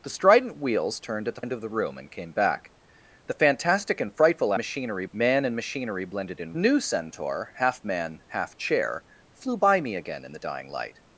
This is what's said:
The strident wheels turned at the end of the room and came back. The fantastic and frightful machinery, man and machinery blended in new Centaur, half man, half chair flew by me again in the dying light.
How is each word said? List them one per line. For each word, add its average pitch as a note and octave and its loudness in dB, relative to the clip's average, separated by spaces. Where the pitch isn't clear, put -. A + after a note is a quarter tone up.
The C#3+ -10
strident G#3 6
wheels A2 0
turned G#2+ -6
at A#2 -4
the - -12
end B2 -6
of A2+ -6
the A2 -8
room F#2 -2
and C2+ -16
came E2+ -10
back. F#2 2
The - -4
fantastic F3 2
and G#2 -4
frightful D3+ 4
machinery, A2 -4
man B2+ 2
and A#2+ -2
machinery A2+ -6
blended F#2+ -8
in E2 -8
new A#3+ 4
Centaur, D#2+ -4
half B2+ 0
man, E2+ -4
half F2+ -6
chair C#2+ -2
flew B3+ -6
by G3 4
me A#2+ -4
again D2+ -8
in C2+ -14
the D2+ -12
dying C2+ -6
light. A#1+ -8